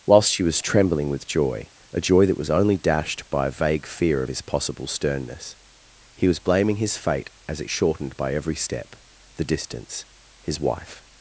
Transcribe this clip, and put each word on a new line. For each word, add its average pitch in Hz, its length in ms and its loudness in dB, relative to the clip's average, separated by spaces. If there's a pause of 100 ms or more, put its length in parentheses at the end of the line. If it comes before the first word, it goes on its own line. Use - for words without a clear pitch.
Whilst 104 260 8
she - 80 -2
was 85 200 2
trembling 82 480 2
with 69 180 -4
joy, 65 420 0 (220)
a - 80 -2
joy 92 260 6
that 92 120 2
was 76 120 -4
only 98 280 2
dashed - 520 -2
by 69 180 0
a 67 100 -6
vague 78 280 0
fear 73 380 0
of 64 60 -6
his 64 160 -8
possible 67 440 -4
sternness, 67 720 -6 (580)
he - 120 2
was 90 120 4
blaming 101 380 2
his 107 220 -4
fate 73 320 -4 (180)
as 76 120 -6
it - 100 -8
shortened 78 440 -2
by 67 200 -4
every 76 200 -4
step - 400 -8 (420)
the 82 80 -4
distance 60 600 -6 (360)
his 78 200 -6
wife. - 420 -4 (180)